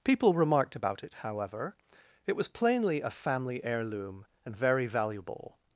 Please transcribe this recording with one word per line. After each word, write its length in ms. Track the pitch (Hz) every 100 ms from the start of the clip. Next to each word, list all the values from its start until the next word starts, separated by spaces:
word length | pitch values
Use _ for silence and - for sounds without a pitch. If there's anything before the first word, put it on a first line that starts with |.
People 300 | - 262 226
remarked 420 | 170 156 147 131
about 280 | 120 98 98
it, 120 | 87 -
however. 540 | 113 107 98 107 151 _ _ - _ _
It 100 | -
was 120 | 196 196
plainly 540 | - 233 247 208 147
a 100 | 120
family 520 | - 151 131 127 123
heirloom 640 | 120 117 113 107 98 95 - _
and 100 | -
very 320 | 104 131 131 120
valuable. 720 | 113 110 104 90 - - _ _